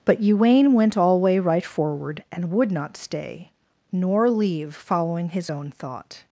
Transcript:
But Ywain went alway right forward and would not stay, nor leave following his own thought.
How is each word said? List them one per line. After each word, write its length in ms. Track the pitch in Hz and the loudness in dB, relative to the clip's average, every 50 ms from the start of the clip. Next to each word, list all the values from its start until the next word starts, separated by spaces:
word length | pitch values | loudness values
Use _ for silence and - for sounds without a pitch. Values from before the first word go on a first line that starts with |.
| _ | _
But 140 | - 170 - | 2 2 2
Ywain 540 | 208 208 208 202 226 233 247 269 277 285 254 | 4 2 4 4 4 4 6 6 6 4 4
went 240 | 226 220 220 - | 4 4 2 2
alway 400 | 214 175 180 185 180 185 190 185 190 | 2 2 4 4 4 4 2 2 2
right 260 | 185 170 160 175 - | 2 0 0 0 -2
forward 580 | - - - 151 151 147 143 143 143 156 151 - _ | -4 -4 -4 -2 -2 -4 -6 -8 -8 -10 -10 -14 _
and 200 | - 175 175 165 | -10 -8 -6 -4
would 200 | 175 226 262 208 | 0 0 0 0
not 260 | 180 147 147 - - | -2 -4 -6 -8 -12
stay, 540 | - - - - 151 - 117 - 165 175 _ _ _ _ _ _ _ _ _ | -18 -12 -10 -10 -10 -10 -10 -14 -16 -18 _ _ _ _ _ _ _ _ _
nor 380 | - 180 180 185 196 208 226 247 | -4 -4 -2 0 0 2 2 2
leave 460 | 240 214 214 196 170 156 151 147 151 | 2 2 0 0 -2 -4 -6 -10 -12
following 540 | - - - 190 170 170 165 170 170 175 170 | -18 -6 -4 -2 -2 -2 -2 -4 -4 -6 -4
his 220 | 170 190 170 - | -6 -6 -6 -6
own 240 | 151 143 143 143 - | -8 -8 -10 -12 -12
thought. 460 | _ - 135 127 104 - _ - - _ _ _ | _ -12 -12 -12 -14 -14 _ -20 -20 _ _ _